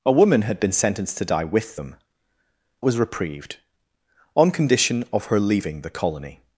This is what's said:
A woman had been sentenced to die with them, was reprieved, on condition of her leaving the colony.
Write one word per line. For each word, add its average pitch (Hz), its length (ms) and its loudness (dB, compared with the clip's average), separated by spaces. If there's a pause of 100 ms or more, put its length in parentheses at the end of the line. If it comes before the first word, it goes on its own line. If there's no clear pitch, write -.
A 131 60 4
woman 143 320 6
had 110 160 -4
been 98 120 0
sentenced 98 480 -2
to 101 60 -4
die 82 180 -2
with 95 340 -2
them, 69 220 -12 (880)
was 123 160 0
reprieved, 80 580 -6 (800)
on 170 160 6
condition 127 640 2
of 104 140 -2
her 107 120 2
leaving 98 420 -2
the 80 80 -12
colony. 71 520 -6 (160)